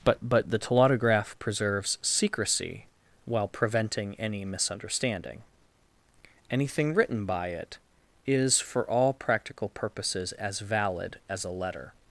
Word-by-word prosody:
But - - +5
but 120 -1 +3
the 110 - +2
telautograph 120 -2 +4
preserves 100 -3 -1
secrecy - - +1 0.4
while 115 -3 -1
preventing 110 -3 -1
any 105 -3 -5
misunderstanding. 95 -1 -2 1.1
Anything 140 +4 0
written 120 - +2
by 90 -2 -3
it 85 -1 -9 0.5
is 130 -2 +5
for 125 - -2
all 130 +3 +3
practical 135 - -2
purposes 90 -1 -4
as 100 -1 -4
valid 105 -4 -2
as - - -4
a - - -6
letter. 90 0 -7
110 Hz, 120 wpm, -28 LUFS, 100-125 Hz, 1.1 s, But